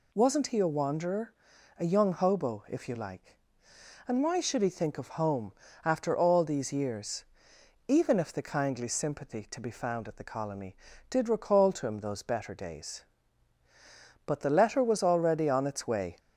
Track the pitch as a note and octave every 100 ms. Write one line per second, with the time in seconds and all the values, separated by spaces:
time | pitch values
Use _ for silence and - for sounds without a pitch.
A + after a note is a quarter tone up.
0 | _ F#3+ B3+ D4 C4 A3 F3+ D3 C#3 D#3
1 | F3 G3+ A3+ _ _ - - - E3+ G3
2 | G3+ E3+ F#3 G3 C#3 G#2+ - C3 - A#2
3 | G2+ F#2 _ _ _ _ _ - - -
4 | - B3 D4+ F4+ - C4 G3 - D#3 D3
5 | C3 - D#3+ C#3 G#2 _ - - D#3+ D#3+
6 | - C#3+ F3 F3 D#3 C#3+ C3 C#3 C3+ G#2+
7 | G#2 - _ _ _ - _ _ - D4
8 | E4 G#3+ D#3 - - D3+ C#3 B2+ A#2+ -
9 | D#3 D3 - A2+ G#2+ - A#2 - B2 A#2
10 | G#2+ - G#2+ A#2 G#2+ G2 F#2+ - - -
11 | - B3+ A#3 A3 - G3+ G3 F#3+ B2 G#2+
12 | G#2 G2+ - A#2 - F#2+ F2+ D2+ - -
13 | _ _ _ _ _ _ _ _ - -
14 | - _ - D3 C#3+ D#3 A3 C#4+ A#3+ G#3+
15 | F3+ F3 E3 D#3+ D3+ C3 C#3 - - G#2+
16 | F2+ - _